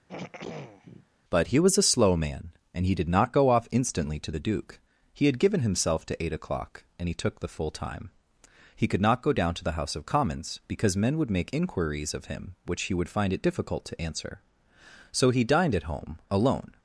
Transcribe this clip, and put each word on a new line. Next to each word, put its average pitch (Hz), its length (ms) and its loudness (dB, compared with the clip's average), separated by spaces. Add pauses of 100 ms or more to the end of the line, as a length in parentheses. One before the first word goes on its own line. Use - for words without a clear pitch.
(1300)
But 82 200 2
he 127 100 4
was 185 180 6
a 202 60 4
slow 101 320 4
man, 78 360 -4 (220)
and 90 120 -2
he 92 100 2
did 85 140 -2
not 92 240 4
go 139 180 6
off 120 220 4
instantly 90 480 -2
to - 120 -8
the 78 120 -6
Duke. 98 380 -4 (340)
He 143 140 2
had 127 120 2
given 196 220 4
himself 90 460 0
to - 160 -6
eight 80 100 -2
o'clock, - 500 -8 (160)
and 87 80 -4
he 85 80 -2
took - 240 -4
the 87 80 -6
full 78 240 -6
time. - 400 -10 (640)
He 117 120 0
could 92 140 0
not 113 220 4
go 151 80 2
down 90 240 2
to - 80 -12
the 82 140 -2
House 73 180 -4
of 76 120 -10
Commons 78 600 -2
because 98 300 0
men 120 200 2
would 147 140 0
make 90 220 0
inquiries 82 600 -2
of 69 120 -10
him - 280 -10 (100)
which - 180 -4
he 95 120 -2
would 87 140 0
find 101 240 0
it - 100 -4
difficult - 440 -2
to - 140 -12
answer. - 400 -8 (720)
So 127 200 4
he 120 140 4
dined 147 300 2
at 85 160 -2
home, - 280 -8 (120)
alone. 101 420 0 (120)